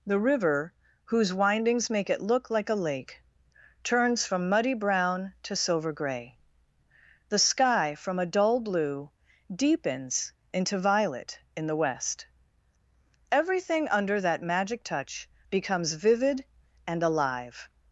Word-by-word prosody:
The 200 -1 +2
river, 190 - +1 0.3
whose 225 -4 +2
windings 220 +5 +2
make 205 -3 -1
it - - 0
look 245 +5 0
like 220 -2 -1
a 215 -3 0
lake, 140 -6 -5 0.6
turns 240 -1 +3
from 180 -2 -2
muddy 225 +6 +3
brown 190 -3 0
to 200 - -6
silver 165 -4 0
grey. 130 -5 -6 0.9
The 210 - 0
sky 230 - +5
from 185 +5 -6
a 180 - 0
dull 205 +8 +3
blue 150 -8 -3 0.4
deepens 180 - 0 0.2
into 185 +2 -1
violet 200 - 0 0.2
in 160 -2 -5
the 155 - -1
west. 160 - -2 1.1
Everything 335 -1 +1
under 205 0 +2
that 170 -5 0
magic 190 +7 -2
touch - - -6 0.2
becomes 185 -5 0
vivid 255 - +2 0.4
and 170 -1 -4
alive. 135 -7 -1
195 Hz, 125 wpm, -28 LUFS, 160-225 Hz, 1.1 s, sky